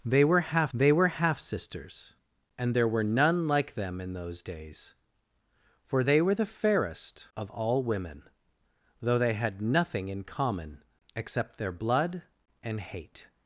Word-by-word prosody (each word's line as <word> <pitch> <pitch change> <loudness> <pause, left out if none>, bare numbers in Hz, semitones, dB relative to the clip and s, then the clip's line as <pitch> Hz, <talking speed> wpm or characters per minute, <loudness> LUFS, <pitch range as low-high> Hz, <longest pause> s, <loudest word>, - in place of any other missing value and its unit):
They 135 +4 +5
were 175 +5 +6
half 160 -4 +1
they 135 +4 +5
were 180 +5 +6
half 165 -3 0
sisters, - - -7 0.4
and 120 -1 -1
there 120 -2 +4
were 110 -1 0
none 150 +10 +3
like 145 -1 +1
them 95 -4 -5
in 90 0 -7
those 85 -1 -8
days, 80 -4 -11 0.9
for 130 -1 +1
they 145 +4 +5
were 195 +4 +3
the 220 - 0
fairest 210 - -1
of 105 -3 -7
all 120 +4 0
women, 95 - -4 0.8
though 120 +1 +2
they 120 -2 +2
had 105 -2 -3
nothing 115 - 0
in 100 0 -7
common 95 - -4 0.3
except - - -4
their 95 - -4
blood 130 - -1 0.4
and 110 -2 -5
hate. 90 - -13
120 Hz, 155 wpm, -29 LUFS, 95-155 Hz, 0.9 s, were